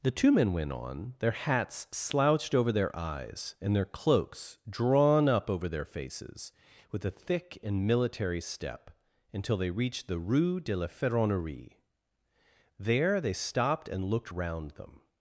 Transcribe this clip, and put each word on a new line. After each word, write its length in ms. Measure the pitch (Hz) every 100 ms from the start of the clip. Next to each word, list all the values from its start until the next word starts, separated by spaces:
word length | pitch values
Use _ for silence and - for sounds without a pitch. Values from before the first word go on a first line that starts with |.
The 80 | 131
two 200 | - 269
men 200 | 269 110
went 200 | 85 76
on, 420 | 62 64 69 117 127
their 140 | 113
hats 540 | 110 - 127 101 - -
slouched 640 | - - 143 143 151 -
over 180 | 131 120
their 240 | 104 95 -
eyes, 600 | 82 73 58 - - -
and 160 | 98 101
their 80 |
cloaks 760 | 95 - - 123 73 - - - 113
drawn 600 | 104 120 139 147 151 147
up 220 | 113 -
over 180 | 92 90
their 160 | 78
faces, 720 | 73 82 65 - - - - _ _ - _
with 140 | 101
a 60 | 98
thick 480 | - - 175 - -
and 240 | 107 101 101
military 540 | 120 123 - 95 87
step, 500 | - - 73 58 - - _ _ _
until 240 | 104 98 104
they 120 | 92
reached 380 | 92 123 - -
the 100 | 87
Rue 400 | 87 135 175 180
de 140 | 151
la 140 | 95 85
Ferronnerie. 920 | - 131 117 107 95 82 65 60 _ _ _ _ _ _ _ _ _ _ -
There 420 | 101 120 170 202
they 140 | 135
stopped 560 | 92 - 127 127 160 -
and 160 | 95 95
looked 260 | 113 -
round 420 | 87 85 82 76
them. 300 | - 95 60 _ _